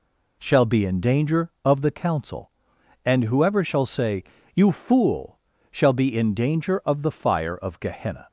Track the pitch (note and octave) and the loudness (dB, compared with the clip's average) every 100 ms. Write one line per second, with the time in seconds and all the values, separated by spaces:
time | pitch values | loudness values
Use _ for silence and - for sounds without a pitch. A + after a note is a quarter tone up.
0 | _ _ _ _ - C#3 A#2 A2 F#2+ F#2 | _ _ _ _ 2 2 4 2 0 0
1 | A#2+ C#3 D3+ E3 E3 _ C3+ C#3 D3 - | 0 0 0 -2 -4 _ 0 0 0 -4
2 | E3+ D#3 - - - _ _ _ _ _ | -4 -4 -6 -14 -14 _ _ _ _ _
3 | B2+ C3 A2+ C3 E3+ G#3 E3 D3 C3 - | 0 0 2 2 2 0 -2 -2 -2 -2
4 | A#2 G2 - _ _ - G3+ - - B3+ | -2 -4 -8 _ _ 2 2 2 0 2
5 | F#3+ D2+ - _ _ _ _ - D3 B2+ | 2 0 -8 _ _ _ _ 0 2 2
6 | C3 A2+ A2+ G#2 B2 D#3+ D3+ F#3+ - D3 | 0 0 -2 0 -2 -2 -2 -4 -2 -2
7 | D3 - B2 E2+ E2 F2+ F#2 - G2 - | -4 -4 -2 -2 -2 -6 -8 -8 -10 -6
8 | A2 - - | -8 -8 -14